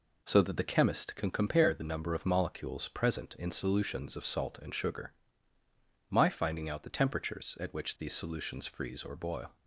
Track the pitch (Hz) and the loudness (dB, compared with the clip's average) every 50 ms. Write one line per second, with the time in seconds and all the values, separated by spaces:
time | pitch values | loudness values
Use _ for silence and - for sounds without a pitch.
0 | _ _ _ _ _ - - 101 90 95 87 - 90 - - - 143 107 - - | _ _ _ _ _ 6 6 6 6 6 0 -2 -4 2 4 4 4 4 4 0
1 | - - - - - 95 - - 110 107 - 165 160 - 98 - 80 76 80 80 | -2 -2 -2 -4 -4 -2 0 0 -2 2 4 4 4 4 2 0 -4 -4 -4 -2
2 | 80 85 82 80 - 92 92 92 90 - _ - - 65 65 69 - - _ - | -2 -2 -2 0 2 2 4 4 2 0 _ -6 -8 -6 -4 -4 -6 -6 _ 0
3 | - 123 117 123 - - - - 87 87 - - - 95 98 101 104 - - 67 | 2 2 2 0 -4 -8 -10 -6 -4 0 0 2 2 4 2 2 2 0 -4 -6
4 | 69 - - - - - - - 69 - - - - - - - - 87 - - | -4 -4 -6 -2 0 0 0 0 -2 -2 -6 -8 -10 -8 -6 -2 -2 -2 -2 -4
5 | - - _ _ _ _ _ _ _ _ _ _ _ _ _ _ _ _ _ _ | -10 -12 _ _ _ _ _ _ _ _ _ _ _ _ _ _ _ _ _ _
6 | _ _ 95 107 143 180 - - - 80 80 80 78 78 76 76 - - - - | _ _ 4 4 4 4 2 0 -2 -2 0 -2 -4 -4 -4 -6 -8 -10 0 2
7 | 139 135 - - - - - - - - - - 87 90 - 78 - - - _ | 2 2 2 -2 -4 -4 -6 -2 -2 -2 -2 -2 -4 -4 -4 -4 -4 -4 -4 _
8 | 78 76 - - - 82 82 78 - - - 65 - - - - 69 - - 73 | -2 2 2 2 2 0 -4 -4 -4 -6 -6 -6 -6 -8 -4 -4 -6 -4 -4 -6
9 | - - 73 80 - 85 85 67 - - _ _ _ | -6 -6 -8 -6 -4 -4 -4 -4 -6 -10 _ _ _